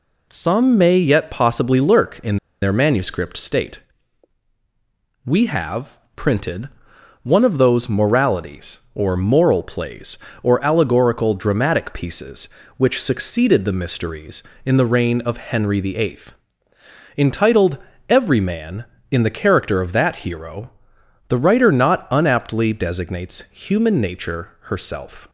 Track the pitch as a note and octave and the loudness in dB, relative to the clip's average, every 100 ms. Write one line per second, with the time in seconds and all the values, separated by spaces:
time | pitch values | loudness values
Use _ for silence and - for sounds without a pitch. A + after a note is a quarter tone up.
0 | _ _ _ - E3+ G3+ C4 A3+ F3 F#3 | _ _ _ -4 0 2 2 4 4 4
1 | D#3 D3+ - - A#2+ - B2 C3 C#3+ A3 | 4 2 0 0 0 0 0 2 4 2
2 | - - A#2 G2+ _ _ G2 G2+ D3+ A2+ | 2 -6 -4 -4 _ _ -2 2 2 0
3 | F2+ - F2 - - C#3 B1+ - _ _ | -2 -4 -6 -8 -4 -4 -4 -14 _ _
4 | _ _ _ _ _ _ _ _ _ _ | _ _ _ _ _ _ _ _ _ _
5 | _ _ A#2 F3 A3+ A#2+ D#2+ G#2 C#3+ - | _ _ -2 0 0 -2 -6 -8 -10 -20
6 | _ - D#3 G#2 - F2+ C3+ - _ - | _ -4 0 0 -2 -8 -12 -18 _ -20
7 | - _ A#2 F3+ B3 D3+ B2+ A#2+ - G#2 | -20 _ 0 4 4 4 4 4 0 0
8 | G#2 A#2+ C#3 F#2 D#2+ C#2+ - - _ - | 2 2 2 -2 -6 -14 -14 -14 _ -4
9 | G2 F2+ G2 C#3 E3+ F#2 - - D2 A1+ | -2 0 2 4 4 2 -2 -8 -8 -10
10 | - - - - B2 B2 C#3+ E3 C3+ B2 | -10 -12 -14 -6 0 2 2 0 2 2
11 | B2 A2+ A2 G2 G#2+ G2+ C#3+ D3 - - | 2 0 -2 0 0 0 0 -2 -4 -12
12 | F2 - C2+ - - - - - B2+ - | -8 -8 -8 -8 -10 -12 -20 -2 0 0
13 | - B2 - - A#3+ C3 G2 F#2 F2 - | -2 0 0 0 2 2 2 -4 -4 -6
14 | E2+ D#2 D#2 - - - C3+ C3 A#2+ B2 | -8 -10 -12 -14 -14 -12 0 0 2 0
15 | A#2+ A#2+ A#2+ A2+ - A#2 G#2 G2+ F#2+ A2 | 0 -2 -4 -8 -6 -4 -2 -2 -4 -4
16 | G#2 - - _ _ _ _ _ - - | -6 -8 -20 _ _ _ _ _ -20 -20
17 | - - C#3+ - G#3+ A3+ F#3+ C#3+ - _ | -14 0 0 2 2 4 2 0 -14 _
18 | - B3 A3 A#2+ F#2 E2 D#2 F#2+ - _ | 2 2 4 0 0 -4 -10 -12 -14 _
19 | _ C3 A2 - G3+ E3 - F#2+ F2+ G2+ | _ 0 0 0 2 2 2 -2 0 0
20 | D#3+ - - D#2+ D#2+ E2 B2 _ _ _ | -2 -4 -10 -10 -12 -14 -14 _ _ _
21 | _ _ _ B2 D#3 A#3+ B3 C3 C3+ F#3 | _ _ _ 0 2 4 4 4 2 0
22 | - C3+ E3 A#2+ - A2+ A2+ G#2+ F2 F2 | 0 0 2 0 -2 -2 -2 0 -4 -4
23 | E2+ F2+ F#2 - - - - G#3 A3+ F3+ | -6 -8 -8 -10 -10 -20 -4 0 2 0
24 | F#2+ F2+ - E2+ E2+ _ - F#2+ - D2+ | -2 -6 -8 -8 -10 _ -8 -6 -6 -8
25 | C2 - - | -12 -20 -20